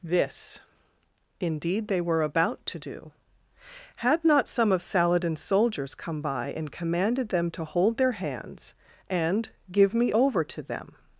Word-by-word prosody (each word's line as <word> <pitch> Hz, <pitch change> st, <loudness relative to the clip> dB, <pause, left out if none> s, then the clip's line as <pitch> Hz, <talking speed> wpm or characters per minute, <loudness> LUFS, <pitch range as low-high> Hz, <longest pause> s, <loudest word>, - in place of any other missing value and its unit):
This, 175 Hz, +1 st, -1 dB, 0.8 s
indeed, 175 Hz, +5 st, -2 dB
they 190 Hz, -4 st, +1 dB
were 165 Hz, -2 st, +1 dB
about 165 Hz, +2 st, 0 dB
to -, -, -4 dB
do, -, -, -11 dB, 0.9 s
had 295 Hz, +8 st, +2 dB
not 300 Hz, -4 st, +5 dB
some 230 Hz, -4 st, +2 dB
of 185 Hz, -2 st, +3 dB
Saladin's 175 Hz, -3 st, +1 dB
soldiers 195 Hz, -, +1 dB
come 160 Hz, -3 st, -6 dB
by 135 Hz, -5 st, -3 dB
and 155 Hz, -2 st, -6 dB
commanded 195 Hz, +8 st, -1 dB
them 170 Hz, -1 st, +1 dB
to 165 Hz, -, -6 dB
hold 185 Hz, +8 st, +1 dB
their 260 Hz, -1 st, +3 dB
hands 150 Hz, -, -7 dB, 0.4 s
and 185 Hz, +5 st, 0 dB, 0.2 s
give 200 Hz, +1 st, +5 dB
me 240 Hz, -1 st, +2 dB
over 225 Hz, -6 st, +3 dB
to -, -, -8 dB
them. -, -, -8 dB
180 Hz, 150 wpm, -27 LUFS, 165-220 Hz, 0.9 s, not